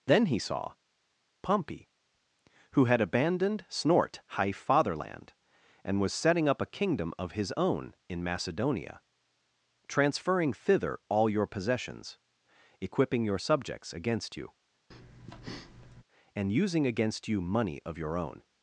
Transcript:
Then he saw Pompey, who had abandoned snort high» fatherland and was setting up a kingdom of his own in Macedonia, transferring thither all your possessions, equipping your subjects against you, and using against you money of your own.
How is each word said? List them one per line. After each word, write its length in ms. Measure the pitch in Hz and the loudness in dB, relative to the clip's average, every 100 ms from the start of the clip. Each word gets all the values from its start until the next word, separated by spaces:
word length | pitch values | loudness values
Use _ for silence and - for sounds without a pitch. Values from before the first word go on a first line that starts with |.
| - | 6
Then 180 | 175 208 | 4 6
he 120 | 104 | 2
saw 340 | - 65 - - _ _ _ _ _ _ | 0 -4 -6 -12 _ _ _ _ _ _
Pompey, 460 | - 202 - - - _ _ _ _ _ _ _ _ | -2 -2 -2 -12 -14 _ _ _ _ _ _ _ _
who 140 | - | 2
had 160 | 123 120 | 6 6
abandoned 640 | 98 120 156 180 190 214 - | 4 2 2 2 0 -2 -8
snort 520 | - 143 170 76 - _ | -2 4 4 2 -6 _
high» 240 | - 98 | -2 -2
fatherland 840 | 95 - 139 120 78 55 50 - _ _ _ _ _ | -2 2 2 4 -2 -6 -12 -18 _ _ _ _ _
and 160 | - 98 | -2 2
was 140 | 98 | 2
setting 340 | - 156 175 151 | 2 2 4 2
up 140 | - | 0
a 40 | |
kingdom 480 | 98 - 202 120 82 - | -4 -2 -2 0 -2 -4
of 160 | 90 | -6
his 200 | 101 98 - | -4 -4 -2
own 380 | 180 90 64 - - | -2 -2 -6 -16 -10
in 160 | 87 | -6
Macedonia, 760 | 87 90 - 82 131 110 65 - _ _ _ _ _ _ _ _ - | -4 -4 -6 -4 -2 -2 -6 -16 _ _ _ _ _ _ _ _ -4
transferring 680 | - 143 - - 185 156 | 2 2 2 -2 2 0
thither 460 | 113 - 190 82 64 _ | 0 2 4 2 -6 _
all 200 | 104 110 | 2 2
your 180 | 104 101 | 2 -2
possessions, 720 | 107 95 123 - 58 - - _ _ _ _ _ _ | -2 -2 -2 -4 -12 -16 -20 _ _ _ _ _ _
equipping 460 | 95 - 131 123 | -4 0 2 2
your 140 | 110 98 | 0 -2
subjects 560 | - 151 - 60 - | 0 0 0 -10 -10
against 440 | 87 117 113 - - | -6 -2 -2 -4 -12
you, 160 | 62 _ _ _ _ - - - - - - - - - - - - _ _ | -14 _ _ _ _ -20 -20 -20 -18 -16 -14 -14 -16 -20 -20 -20 -20 _ _
and 180 | 104 98 | -4 0
using 340 | 113 202 165 135 | 0 2 2 0
against 400 | 113 110 - - | 2 0 -2 -4
you 140 | 104 | -2
money 400 | 87 110 104 71 | 0 0 0 -4
of 140 | - 80 | -10 -6
your 180 | 78 85 | -4 -4
own. 260 | 78 - _ _ | -4 -10 _ _